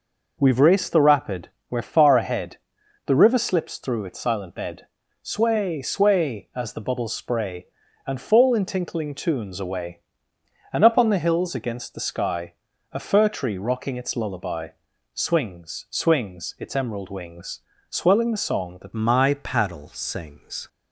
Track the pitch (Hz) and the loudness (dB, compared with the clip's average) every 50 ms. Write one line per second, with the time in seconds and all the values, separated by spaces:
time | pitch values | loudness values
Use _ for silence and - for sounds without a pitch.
0 | _ _ _ _ _ _ _ _ 139 131 123 120 139 165 190 190 - - - 160 | _ _ _ _ _ _ _ _ 4 4 6 6 6 6 6 4 0 0 2 4
1 | 143 147 147 135 - - 98 87 90 - _ _ _ _ 123 120 - - - 165 | 6 6 4 4 2 -6 -6 -6 -8 -12 _ _ _ _ -4 -4 -4 0 4 6
2 | 151 147 135 120 110 131 123 104 90 87 - _ _ _ _ _ _ _ _ _ | 6 8 6 4 2 0 -4 -4 -4 -8 -12 _ _ _ _ _ _ _ _ _
3 | _ - 139 131 185 226 240 240 - - - 170 - - - - - 135 120 113 | _ 0 4 6 6 6 6 2 0 0 0 -2 -2 -2 -16 -10 -4 -4 -2 -2
4 | 101 92 - - - 123 117 104 98 87 _ - 101 90 85 - - _ _ _ | -4 -6 -8 -4 -2 -2 -2 -2 -4 -8 _ -6 -6 -6 -8 -10 -18 _ _ _
5 | _ _ _ _ _ - - - 220 233 226 214 202 185 165 147 123 - - - | _ _ _ _ _ -10 -2 -2 0 0 0 0 -2 -2 -4 -6 -6 -8 0 2
6 | 196 208 202 185 160 143 117 101 - _ _ 127 120 110 - - 101 127 127 123 | 4 4 4 2 0 -2 -4 -8 -12 _ _ -6 -6 -6 -8 -6 -4 -4 -2 -2
7 | 117 107 - - _ - 120 117 107 95 90 90 - _ _ _ _ _ _ _ | -4 -6 -6 -10 _ -4 -2 -2 -2 -4 -6 -10 -12 _ _ _ _ _ _ _
8 | _ - 139 127 - - 214 233 262 262 240 220 190 - - 185 175 - - 165 | _ -6 -6 -6 0 4 6 6 6 6 2 0 -2 -2 -2 -4 -4 -4 -4 -6
9 | 156 147 139 - - 175 151 123 107 98 90 95 95 90 95 92 87 87 85 _ | -6 -6 -8 -4 -2 0 0 0 -2 -6 -6 -6 -6 -4 -4 -4 -6 -8 -10 _
10 | _ _ _ _ _ _ _ _ _ _ _ _ _ _ - 139 190 226 226 240 | _ _ _ _ _ _ _ _ _ _ _ _ _ _ 0 6 6 6 6 6
11 | 226 220 208 175 147 170 165 170 185 170 - 123 - 120 117 123 - - _ 113 | 2 2 2 0 0 0 0 0 -2 -4 -6 -6 -4 -4 -6 -6 -10 -12 _ -10
12 | - - - - 104 95 87 87 87 90 _ _ _ _ _ _ _ _ - 131 | -10 -8 -4 -2 -2 -2 -2 -4 -8 -10 _ _ _ _ _ _ _ _ -12 -12
13 | - - - 208 214 208 214 - - 120 101 92 98 117 127 123 - 143 127 123 | -4 2 4 4 4 4 0 -2 -4 -4 -2 -2 -2 -2 -4 -2 -4 -6 -6 -6
14 | 123 - - 120 110 104 95 90 - 92 85 82 80 82 _ _ _ _ _ _ | -8 -6 -4 -4 -4 -4 -6 -6 -6 -6 -4 -4 -6 -8 _ _ _ _ _ _
15 | _ _ _ - - - 170 160 127 98 90 87 85 - - - - _ - - | _ _ _ -8 -2 0 0 0 0 -2 -10 -14 -14 -14 -14 -14 -14 _ -8 -2
16 | - 165 160 143 113 95 90 87 - - - _ - - - 139 131 117 107 101 | 2 2 2 2 0 -6 -10 -12 -12 -14 -10 _ -12 -4 -4 -4 -2 -2 -4 -6
17 | 95 92 95 95 87 85 85 87 - - - - _ _ _ _ _ _ - - | -6 -6 -8 -8 -8 -10 -14 -14 -14 -14 -14 -14 _ _ _ _ _ _ -10 0
18 | - 175 196 226 233 240 226 202 - - 123 101 92 87 90 92 - 98 - 113 | 4 4 4 4 2 0 -2 -4 -4 -2 -2 -4 -4 -6 -10 -14 -16 -8 -4 -2
19 | 110 113 120 127 131 139 143 143 _ - - 127 104 92 90 76 73 - - - | 2 2 4 4 4 2 0 -2 _ -2 0 0 0 0 -4 -12 -14 -16 -12 -12
20 | - - - 95 82 76 73 - _ _ - - - - _ _ _ _ | -10 -8 -8 -8 -10 -10 -16 -20 _ _ -14 -14 -14 -14 _ _ _ _